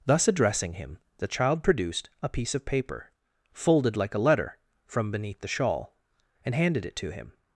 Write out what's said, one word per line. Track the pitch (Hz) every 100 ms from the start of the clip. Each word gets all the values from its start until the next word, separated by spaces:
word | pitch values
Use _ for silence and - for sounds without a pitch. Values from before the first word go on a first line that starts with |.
Thus | - 156 -
addressing | 185 104 104 90
him, | 87 73 92 _ _
the | 87
child | - 131 160
produced | 196 143 87 - - _
a | 135
piece | - 117
of | 131
paper, | - 135 - - - _ _ _ _
folded | - - 160 123
like | 107 101
a | 107
letter, | 127 156 73 - _ _
from | _ 123 107
beneath | 104 107 98
the | 101
shawl, | - 123 73 - _ _ _ _ _
and | 131
handed | 127 170 143
it | 87 -
to | 85
him. | - 58 _ _